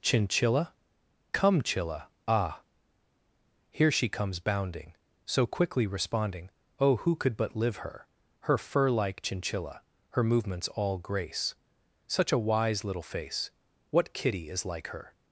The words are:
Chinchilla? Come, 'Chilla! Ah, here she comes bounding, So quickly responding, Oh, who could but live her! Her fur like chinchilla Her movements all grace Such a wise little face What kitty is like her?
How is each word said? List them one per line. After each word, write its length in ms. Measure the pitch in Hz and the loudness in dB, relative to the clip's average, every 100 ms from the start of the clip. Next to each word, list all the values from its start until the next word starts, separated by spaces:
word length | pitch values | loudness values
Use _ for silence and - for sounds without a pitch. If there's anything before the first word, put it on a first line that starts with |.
Chinchilla? 720 | - 120 101 - 120 127 175 _ _ _ _ _ _ | 2 2 2 2 2 2 -2 _ _ _ _ _ _
Come, 300 | - 196 185 | 2 4 4
'Chilla! 480 | - - 82 73 - _ - | 2 -2 -2 -6 -10 _ 2
Ah, 360 | 110 87 - _ _ _ _ _ _ _ _ _ _ _ | 2 2 -4 _ _ _ _ _ _ _ _ _ _ _
here 200 | - 156 | 2 2
she 180 | - 117 | 4 -2
comes 300 | - 101 87 | -2 -4 -2
bounding, 560 | - 101 95 85 - - _ _ | -2 -2 -2 -6 -14 -20 _ _
So 200 | - - | -4 0
quickly 420 | 120 - 175 131 107 | 0 0 0 2 0
responding, 640 | 95 - 113 107 92 90 _ _ _ | -2 -2 -2 -2 -4 -12 _ _ _
Oh, 180 | 139 123 | 2 4
who 180 | 175 | 2
could 220 | 165 131 110 | 2 0 0
but 180 | 113 | -2
live 220 | 107 117 104 | 0 -2 -2
her! 300 | - - - _ _ _ | -10 -12 -20 _ _ _
Her 160 | - 131 | 0 0
fur 320 | - 143 135 | 2 2 4
like 320 | 117 98 - | 4 0 -2
chinchilla 640 | - 92 - 101 80 - _ _ _ | -6 -4 -4 -4 -6 -12 _ _ _
Her 120 | - | 0
movements 440 | 113 120 98 90 - | 4 2 2 -6 -6
all 280 | - 101 95 | -2 -2 -2
grace 580 | 87 98 78 - - - _ _ _ _ - | -2 -4 -2 -6 -6 -8 _ _ _ _ -4
Such 240 | - - | -2 2
a 60 | 131 | 2
wise 460 | 110 110 113 104 | 2 2 2 0
little 180 | 104 90 | -2 -6
face 500 | - 90 69 - - _ _ _ _ | -6 -8 -6 -8 -10 _ _ _ _
What 240 | 160 175 | 0 0
kitty 360 | - 135 98 76 | -2 -2 -2 -6
is 160 | 90 | -8
like 220 | 92 85 - | -6 -8 -8
her? 280 | 82 - _ _ | -12 -14 _ _